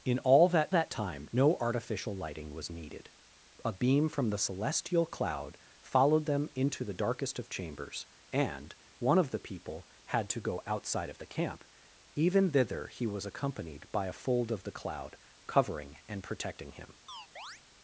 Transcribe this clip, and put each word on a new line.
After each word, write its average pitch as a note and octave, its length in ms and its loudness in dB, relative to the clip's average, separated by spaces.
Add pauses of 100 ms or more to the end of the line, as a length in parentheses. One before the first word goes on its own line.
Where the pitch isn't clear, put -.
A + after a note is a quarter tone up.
In B2 160 2
all D3 300 8
that D#3+ 240 2
that E3+ 220 2
time D2+ 400 -4
no C#3 300 6
artificial A2+ 540 -2
lighting D#2 380 -6
was D#2 160 -8
needed; E2 400 -10 (540)
a A#2 80 0
beam C3+ 380 4
from B2 220 0
the G2+ 140 0
celestial C#3 640 0
cloud D2 540 -4 (200)
followed D3 460 4
them C#3+ 300 0
into C3 280 0
the G2 160 -4
darkest - 380 0
of - 140 -8
chambers, D2 560 -8 (240)
and E2 420 -2 (300)
one D3+ 160 6
of D3 100 2
the G#2 80 -2
people F2 500 -8 (180)
had A2 240 0
to A#2 100 -2
go G2 260 -2
outside G#2 440 -4
of - 100 -12
the D#2+ 80 -10
camp, - 360 -4 (520)
even F3 340 4
thither A#2+ 380 2
he - 180 -4
was G2+ 180 -2
accompanied F#2 680 -6
by G2 160 -2
a F2+ 100 -8
fold B2 320 0
of G#2 140 -2
the G2 80 -6
cloud, D2 440 -8 (300)
covering D2+ 640 0
and G2+ 160 -6
protecting F2 480 -8
him. - 260 -16 (840)